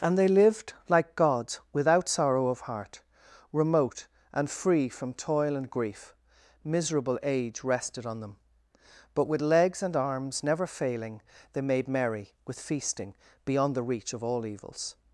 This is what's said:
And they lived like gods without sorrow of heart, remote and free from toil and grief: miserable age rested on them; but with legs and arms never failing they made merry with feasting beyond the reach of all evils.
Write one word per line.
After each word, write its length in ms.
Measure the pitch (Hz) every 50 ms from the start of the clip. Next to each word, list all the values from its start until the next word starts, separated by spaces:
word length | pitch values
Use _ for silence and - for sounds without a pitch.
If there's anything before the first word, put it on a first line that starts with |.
And 160 | 170 170 180
they 100 | 190 190
lived 460 | 190 190 196 208 220 214 - - - - - _ -
like 260 | 175 170 160 - _
gods 440 | - 165 151 131 120 117 - - - _ _
without 380 | - 147 139 156 165 180 180 -
sorrow 380 | - - 156 139 127 131 131
of 140 | 127 127 -
heart, 420 | - - 117 104 101 - - - _ _ _ _ - - - - _ _ -
remote 540 | 151 156 160 165 160 135 117 - - - _ _ _ _ _ -
and 160 | 143 123 -
free 400 | - - - 190 175 156 135 120
from 240 | - - 135 127 123
toil 420 | - - - 156 147 147 147 147
and 140 | 135 131 120
grief: 460 | - 127 117 107 101 - - - _ _ _ _ _ _ _ _ _ _ _
miserable 560 | 151 160 175 160 - 160 147 120 131 127 -
age 420 | - 143 139 127 123 117 110 - -
rested 420 | 131 127 123 - - - 127 110
on 140 | 117 113 113
them; 180 | 107 101 101 _ _ _ _ _ _ _ _ _ _ _ - - - _ _
but 140 | 147 139
with 140 | 147 156 147
legs 420 | 147 151 160 165 175 185 180 - 196
and 120 | 180 165
arms 480 | 143 131 139 135 131 135 135 131 - -
never 220 | 147 156 165 185
failing 560 | 165 - - 151 131 120 113 113 110 110 107 _ _ _ - - _ _
they 80 | 143
made 260 | 135 135 131 131 127
merry 460 | 135 135 131 127 117 110 107 101 - _ _ _
with 120 | - 127
feasting 560 | - - - 156 139 - - - - 101 98 - _ _ _ _ _ _
beyond 320 | - 135 135 135 143 135
the 60 | 127
reach 320 | 120 120 127 110 - - -
of 100 | 113 117
all 220 | 117 123 120 113
evils. 500 | 107 104 95 - - - - - - - _ _ _